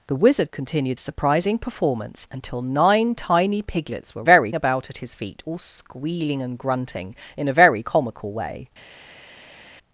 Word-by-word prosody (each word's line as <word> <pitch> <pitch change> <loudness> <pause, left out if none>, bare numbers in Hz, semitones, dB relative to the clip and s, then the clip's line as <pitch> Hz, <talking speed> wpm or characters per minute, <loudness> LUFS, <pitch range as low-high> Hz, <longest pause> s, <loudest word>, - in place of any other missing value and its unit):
The 140 - -3
Wizard 250 - +4
continued 135 -3 -3
surprising 155 +9 +2
performance 160 - -2
until 130 -2 -9
nine 195 - +2
tiny 190 +4 0
piglets 170 -6 -7
were - - -11
very 175 0 +7
about 130 -4 -2
at - - -9
his 125 -2 -4
feet, 105 -4 -12
all 165 +2 -8
squealing 150 -1 -2
and 125 -1 -8
grunting 125 -7 -6 0.2
in 145 - -4
a 135 - -1
very 165 -9 +7
comical 110 -3 -3
way. 110 - -9
145 Hz, 145 wpm, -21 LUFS, 125-175 Hz, 0.2 s, very